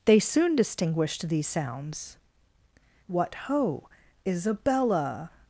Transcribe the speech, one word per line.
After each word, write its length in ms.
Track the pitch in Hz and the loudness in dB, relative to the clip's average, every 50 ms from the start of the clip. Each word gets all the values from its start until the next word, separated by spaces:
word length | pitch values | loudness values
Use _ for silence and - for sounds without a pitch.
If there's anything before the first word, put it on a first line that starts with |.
| _ | _
They 120 | - 220 | 8 6
soon 380 | 214 - - - 302 339 349 320 | 6 6 2 2 2 2 4 4
distinguished 720 | 262 214 - - - 185 165 160 165 156 156 - - - 160 | 2 0 0 0 -2 -2 0 0 0 0 -2 -2 -8 -4 -2
these 180 | 165 156 151 | -2 -2 -2
sounds! 680 | - - 170 143 123 120 135 143 151 151 - - - - _ _ _ _ _ _ _ _ _ _ _ _ _ _ _ _ _ _ - | -2 -4 -4 -4 -4 -8 -10 -10 -10 -12 -12 -14 -16 -18 _ _ _ _ _ _ _ _ _ _ _ _ _ _ _ _ _ _ -4
"What, 260 | 180 175 - - - | -2 -2 -2 -2 -6
ho! 540 | - - - 277 294 269 190 - - - - - _ _ _ _ _ _ | -14 -6 -2 0 0 0 0 -2 -4 -10 -16 -20 _ _ _ _ _ _
Isabella!" 1080 | 190 185 175 170 214 214 208 _ 262 262 262 254 233 196 165 143 131 117 110 160 170 - _ - | -4 -4 -2 -2 -2 -2 0 _ 0 2 2 2 2 2 0 0 -2 -6 -8 -10 -14 -16 _ -20